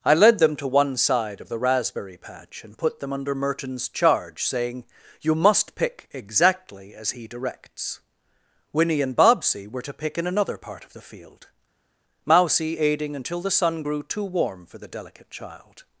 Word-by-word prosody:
I 150 - +6
led 215 +6 +7
them 155 -2 +4
to 140 -1 -6
one 140 0 +2
side 120 -5 +1
of - - -17
the 115 - -5
raspberry 120 -7 -1
patch - - -15
and 110 -1 -19
put 160 - -3
them 140 0 -6
under 140 0 -4
Merton's 135 -2 -4
charge - - +1
saying, 120 0 -3 0.4
"You 155 0 +1
must 200 +6 +4
pick - - -4
exactly 110 - 0
as 110 0 -2
he 120 -3 -13
directs." 125 +3 -7 0.7
Winnie 160 -2 +2
and 130 -2 -4
Bobsey 115 - +4
were 125 +3 -8
to 140 - -9
pick 155 +3 -7
in 170 - -2
another 190 +3 -1
part - - -13
of - - -24
the - - -17
field, - - -19 0.7
Mousie 165 0 +4
aiding 150 -1 -1
until 170 +6 -6
the 195 - -3
sun 165 -3 +2
grew 150 0 -4
too 210 +5 -5
warm 100 - -3
for - - -18
the - - -15
delicate - - -14
child. - - -15
140 Hz, 180 wpm, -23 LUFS, 125-165 Hz, 0.7 s, led